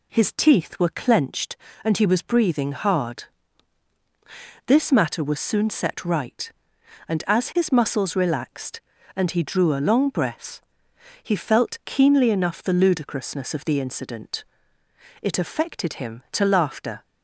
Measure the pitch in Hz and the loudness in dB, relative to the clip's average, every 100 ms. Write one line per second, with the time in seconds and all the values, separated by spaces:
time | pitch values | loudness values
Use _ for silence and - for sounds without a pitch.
0 | _ - 208 - 311 226 - - 175 - | _ 0 0 2 4 4 2 -2 -2 0
1 | - 220 139 - - - - - 226 214 | 2 2 2 -6 -10 -12 -18 -8 -2 2
2 | 202 180 - 240 208 151 139 139 208 165 | 2 2 2 2 2 0 -4 -2 0 0
3 | 117 120 - _ _ _ _ _ _ _ | -2 -10 -18 _ _ _ _ _ _ _
4 | _ _ _ - - - - 294 - 240 | _ _ _ -20 -20 -20 2 2 6 2
5 | 170 - 143 147 - 208 214 - 180 - | 2 -2 -4 -4 -2 -2 -2 -2 -6 -4
6 | 170 165 123 - - _ _ _ _ - | -4 -2 -4 -12 -16 _ _ _ _ -20
7 | - 160 - 214 - 349 - 247 220 214 | -6 -6 0 0 0 -4 2 2 2 -2
8 | 190 185 180 139 127 - - - _ _ | -2 0 0 0 -4 -12 -14 -16 _ _
9 | - - 185 175 156 185 175 139 151 240 | -12 -4 -2 0 -2 0 2 2 2 2
10 | 285 156 127 117 - - _ _ _ _ | 0 -2 -4 -4 -18 -18 _ _ _ _
11 | - - - 202 - 220 - - - - | -20 -20 -4 -4 2 2 2 -4 -6 4
12 | 269 285 247 202 180 - - 180 190 170 | 4 6 4 2 0 -2 0 2 4 2
13 | 151 135 - 147 123 - - 143 131 - | -4 -8 -6 -10 -6 -6 -2 -2 -2 -8
14 | 131 113 - - - _ _ _ _ _ | -10 -10 -10 -14 -14 _ _ _ _ _
15 | - - 190 170 170 - 330 - 165 - | -20 -8 -4 -2 -4 -4 -4 -4 -6 -6
16 | 120 117 _ - 202 196 147 - 123 104 | -8 -10 _ -2 2 2 0 -4 -10 -10
17 | _ _ | _ _